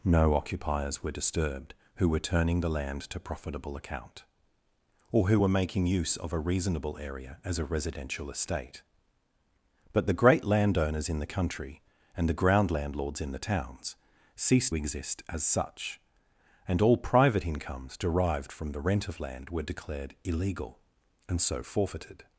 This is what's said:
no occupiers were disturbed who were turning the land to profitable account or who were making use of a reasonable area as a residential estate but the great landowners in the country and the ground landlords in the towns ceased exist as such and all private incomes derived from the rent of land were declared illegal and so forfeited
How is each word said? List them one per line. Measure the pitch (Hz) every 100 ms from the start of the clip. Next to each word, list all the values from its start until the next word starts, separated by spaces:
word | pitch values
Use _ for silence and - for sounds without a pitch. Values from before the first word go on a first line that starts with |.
no | 95 82 78
occupiers | 73 - 95 - 73 71 65
were | 80
disturbed | 73 - 85 76 67 65 - _
who | - 87
were | 78
turning | - 87 85 87
the | 85
land | 76 69 71
to | - 87
profitable | - 82 - 71 71
account | 71 - 71 57 - - _ _ _ _ _ _ _ _
or | 113 92
who | 110
were | 98
making | 95 92 98 87
use | 92 80
of | - 80
a | 82
reasonable | 78 92 92 80 73 71
area | 71 67 65 69
as | 92 82
a |
residential | 76 80 80 73 67 - 71
estate | - - 82 62 - _ _ _ _ _ _ _ _ _ _ _
but | 110 87
the |
great | 85 120 156
landowners | 104 104 104 87 78 78 76
in | 78
the | 73
country | - 85 - 69 - _ _ _ -
and | 82
the | 76
ground | 92 101 98
landlords | 78 71 69 69 71
in | 76
the | 67
towns | - 98 64 - - - _ _ _ -
ceased | - 127 -
exist | 80 73 71 - - -
as | 78
such | - - - - - - _ _ _ _ _ _ -
and | 90
all | 107 120
private | - 123 139 104
incomes | 80 76 - 65 65
derived | - 90 85 90 73 69
from | - 78
the | 73
rent | 82 101 -
of | 82
land | 71 65 67
were | 82 73
declared | - - 73 67 -
illegal | - 82 98 82 58 - _ _ _ _ -
and | 87
so | - 65
forfeited | - - 98 - - 92 -